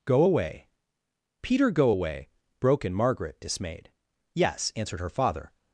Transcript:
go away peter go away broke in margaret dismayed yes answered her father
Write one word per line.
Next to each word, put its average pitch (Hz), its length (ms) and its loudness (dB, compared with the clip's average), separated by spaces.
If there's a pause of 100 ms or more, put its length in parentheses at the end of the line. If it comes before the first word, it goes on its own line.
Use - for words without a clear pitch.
go 135 200 4
away 117 460 0 (720)
peter 254 300 2
go 143 200 4
away 80 400 -2 (320)
broke 135 240 2
in 92 80 -2
margaret 104 480 -2
dismayed 85 500 -10 (420)
yes - 420 -2
answered 104 260 -6
her 90 80 -4
father 90 440 -2 (200)